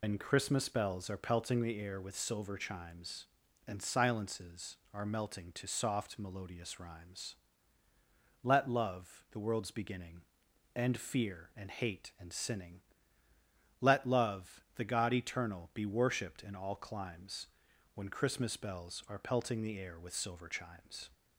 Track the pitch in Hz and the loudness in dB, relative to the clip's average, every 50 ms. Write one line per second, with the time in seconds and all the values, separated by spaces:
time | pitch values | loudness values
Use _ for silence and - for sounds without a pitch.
0 | - 104 101 98 - - - 139 - - 139 135 - - - 123 104 98 92 92 | 2 0 0 0 2 6 6 6 6 6 2 2 2 2 2 2 2 2 0 -2
1 | - - 104 95 - - 120 117 - - 127 120 117 117 110 104 104 101 98 98 | -4 -4 -6 -4 2 4 4 4 4 4 2 4 4 2 0 -2 -4 -4 -4 -6
2 | 95 95 95 - - - 117 104 104 101 101 92 - - 104 90 87 85 85 87 | -6 -6 -6 -4 -2 -2 -2 -2 -2 -4 -4 -6 -4 -6 -6 -6 -8 -10 -12 -10
3 | 85 - - - - _ _ _ _ _ _ _ _ - 104 101 - - - 127 | -10 -10 -10 -10 -12 _ _ _ _ _ _ _ _ -8 -6 -4 -4 2 4 6
4 | 120 123 120 110 101 95 - - 90 87 87 87 - - - _ _ _ - 101 | 6 6 6 4 0 -4 -6 -10 -10 -12 -12 -12 -12 -12 -12 _ _ _ -6 -4
5 | 104 104 107 110 107 104 - 98 87 87 - - - 95 - - - 110 101 104 | -2 0 0 0 -2 -2 -4 -10 -10 -10 -10 -10 -6 -4 -2 2 2 2 2 2
6 | - - - - 101 95 92 95 92 90 90 85 85 - - - 90 85 82 82 | -2 -4 -8 -8 -6 -6 -4 -6 -6 -6 -8 -10 -10 -10 -10 -10 -10 -12 -12 -14
7 | 87 87 92 - - - - _ _ _ _ _ _ _ _ _ _ _ _ _ | -14 -16 -12 -12 -12 -12 -12 _ _ _ _ _ _ _ _ _ _ _ _ _
8 | _ _ _ _ _ _ _ _ - 123 135 139 139 135 120 120 113 101 90 90 | _ _ _ _ _ _ _ _ 6 8 8 8 8 4 2 4 2 2 0 -4
9 | 90 - - - - _ - 110 104 110 113 110 104 - - 113 98 - 98 92 | -10 -14 -20 -20 -20 _ -8 -2 0 2 2 2 0 -2 -6 -6 -6 -4 -6 -8
10 | 87 82 85 87 - _ _ _ _ _ _ _ _ _ _ 107 120 127 123 110 | -8 -12 -14 -16 -18 _ _ _ _ _ _ _ _ _ _ 2 2 2 2 0
11 | - - - 131 117 101 90 82 78 - _ - 101 98 - - 123 113 98 - | -2 0 2 2 2 2 -2 -8 -14 -16 _ -10 -10 -10 -4 0 0 0 0 -4
12 | - - _ _ 92 87 - - - - 117 98 90 85 87 90 _ _ _ _ | -10 -18 _ _ -12 -8 -6 -4 -2 -2 -4 -4 -6 -10 -14 -18 _ _ _ _
13 | _ _ _ _ _ _ _ _ _ _ _ _ _ _ _ _ 127 135 135 139 | _ _ _ _ _ _ _ _ _ _ _ _ _ _ _ _ 8 8 8 8
14 | - 127 127 127 117 104 98 95 90 - - - _ _ _ - 117 98 123 117 | 6 4 6 6 6 6 2 -2 -8 -14 -18 -20 _ _ _ -4 -2 2 4 4
15 | 117 120 123 127 120 - - 135 123 110 98 90 85 - _ 110 107 101 98 117 | 4 6 4 4 2 0 -2 0 0 0 -2 -4 -8 -8 _ -2 -2 0 4 4
16 | 123 127 - - 101 85 - - - 104 101 92 95 98 101 - - - 117 104 | 4 4 4 0 -4 -6 -8 -10 -10 -10 -8 -4 -4 -4 -4 -4 -6 -8 -6 -6
17 | 95 90 85 87 95 98 - - - - _ _ _ _ _ _ _ _ _ - | -6 -6 -8 -12 -12 -10 -10 -10 -10 -12 _ _ _ _ _ _ _ _ _ -8
18 | 101 98 - - - 135 - - 127 110 - - - 107 92 87 87 87 - - | -6 -6 0 0 0 0 2 0 -2 -2 -2 -4 -6 -6 -6 -6 -8 -8 -10 -12
19 | - - 104 98 - - 127 120 - - 123 110 110 107 107 98 95 90 85 82 | -8 -8 -10 -8 -2 0 0 0 2 0 -2 -2 -2 -2 -4 -4 -6 -8 -10 -10
20 | 87 87 - - - 101 87 82 85 78 - - 90 85 85 82 - - - - | -10 -8 -6 -4 -4 -4 -6 -10 -8 -8 -8 -8 -8 -10 -16 -18 -16 -14 -12 -12
21 | - - - _ _ _ _ | -12 -14 -18 _ _ _ _